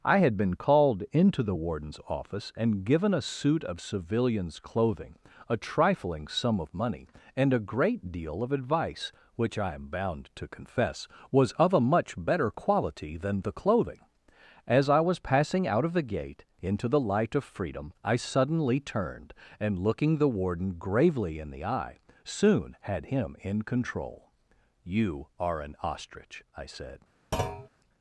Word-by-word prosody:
I - - +6
had 170 - +5
been 95 -3 +1
called 140 -4 +5
into 175 +5 +5
the 105 - -2
warden's 80 -3 -5
office - - -7
and 110 -4 0
given 165 - +4
a 175 - +2
suit 150 +2 0
of 85 -1 -7
civilian's 105 -3 -1
clothing, 115 -2 -1 0.3
a - - +1
trifling 75 -4 +1
sum 115 +1 +1
of - - -8
money - - -4 0.3
and 135 +1 +4
a 125 - +4
great 120 - 0
deal 85 +4 -7
of 125 +4 -2
advice, 145 +4 -1 0.2
which 115 -1 -2
I 95 -6 -2
am 70 0 -13
bound 90 -5 -5
to - - -10
confess - - -3 0.3
was 135 -1 +5
of 170 +5 +4
a 125 - +7
much 140 +9 +3
better 90 -2 +1
quality 75 +3 -1
than 100 +2 -3
the - - -4
clothing. - - +2 0.7
As 135 +4 +5
I 145 +2 +7
was 180 0 +1
passing 150 +7 +2
out - - +2
of 165 - 0
the 175 -2 +1
gate 95 - -8 0.2
into 100 +6 -2
the 150 +5 +4
light 110 +2 0
of 140 - +1
freedom 75 +2 -8
I 110 +4 +2
suddenly 135 +1 +1
turned 95 - -7 0.3
and 105 -3 -1
looking 130 - +2
the 150 -1 +4
warden 95 -3 -2
gravely 105 - +2
in 75 -2 -11
the 65 0 -10
eye, - - -4 0.3
soon 60 - +2
had - - -5
him 70 - -3
in 105 +3 -3
control. 125 +1 -5 0.5
"You 90 -7 -2
are 85 -3 -2
an 75 0 -11
ostrich," - - -9
I - - -12
said. - - -13
110 Hz, 165 wpm, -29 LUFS, 90-140 Hz, 0.7 s, a